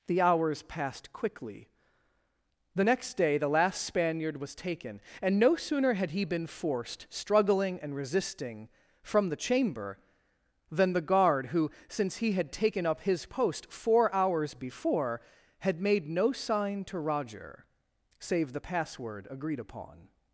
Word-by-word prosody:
The 180 0 +2
hours 160 -4 +4
passed 140 -4 -7
quickly. - - -7 1.1
The 195 +2 +3
next 250 +3 +2
day 155 -6 +4
the 145 -1 0
last 165 +5 +3
Spaniard 160 -4 -1
was 145 - -8
taken; 165 - -7 0.2
and 195 +2 +3
no 265 +8 +7
sooner 270 -6 +1
had 190 -4 -1
he 200 +5 -1
been 170 -4 -2
forced, 140 -7 -5
struggling 200 -3 +2
and 145 -2 -7
resisting, 130 - -4 0.3
from 205 -3 +2
the 150 - -3
chamber; 135 - 0 0.7
than 185 +3 +3
the 180 - +2
guard 175 -7 +4
who, 160 +1 +1 0.2
since 190 -5 -2
he 225 +1 +1
had 175 -7 -2
taken 215 -5 0
up 160 0 0
his 185 -1 0
post 255 - -2
four 225 -2 +4
hours 180 -6 +1
before, 125 - -2 0.4
had 190 -2 -1
made 205 -5 +2
no 185 - +2
sign 205 -6 -2
to 185 - -7
Roger, 145 -9 -5 0.5
save 160 -8 -1
the 145 - -5
password 125 - -5
agreed 140 0 -5
upon. - - -15
175 Hz, 150 wpm, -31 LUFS, 150-200 Hz, 1.1 s, no